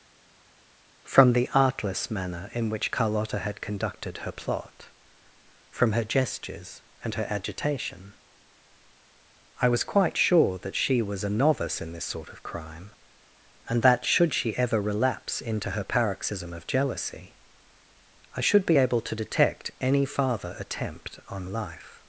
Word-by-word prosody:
From 130 -2 +7
the 125 +1 +2
artless 130 -7 +2
manner 95 -2 -5
in 115 -2 -1
which 110 0 -2
Carlotta 110 -2 0
had 105 +1 -5
conducted 105 -1 -5
her - - -6
plot; - - -7 0.8
from 115 -3 +2
her 115 0 +1
gestures 130 +2 -3 0.2
and - - -4
her - - -2
agitation, 105 -1 -4 1.5
I 125 - +5
was 120 0 +2
quite 195 -4 +2
sure 155 - +5
that 95 +2 -8
she 125 -3 +2
was 100 -1 -5
a 100 - -1
novice 115 - +2
in 80 - -7
this 85 0 -6
sort - - -6
of - - -17
crime, 85 +5 -10 0.8
and 115 0 +1
that 125 -1 +6
should 170 -3 +4
she 115 - 0
ever 120 -4 +2
relapse 105 +5 -1
into 110 -3 -3
her 105 -2 -3
paroxysm 100 -5 -1
of 85 0 -11
jealousy, 135 +1 -2 1.0
I - - -3
should 205 -2 +5
be 165 -6 +5
able 125 -3 +4
to 110 - -6
detect 110 - +1
any 140 +2 +3
farther 125 -10 -2
attempt - - -7
on 95 -2 -7
life. 95 -5 -8
110 Hz, 145 wpm, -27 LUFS, 100-130 Hz, 1.5 s, From